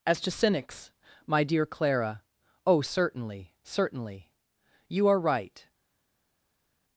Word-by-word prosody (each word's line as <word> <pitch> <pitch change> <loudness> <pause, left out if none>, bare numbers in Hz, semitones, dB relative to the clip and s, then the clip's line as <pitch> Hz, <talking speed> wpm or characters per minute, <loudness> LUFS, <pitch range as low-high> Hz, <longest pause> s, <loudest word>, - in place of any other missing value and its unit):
"As 170 -1 +2
to 185 - -1
cynics, 190 - -1 0.3
my 150 -1 +3
dear 155 +1 +1
Clara, 120 - -1 0.4
oh, 180 -4 +6
certainly, 115 - -3
certainly: 115 - -5 0.5
you 200 +3 +2
are 200 -1 +6
right. 160 -4 -2
150 Hz, 105 wpm, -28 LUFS, 115-180 Hz, 0.5 s, oh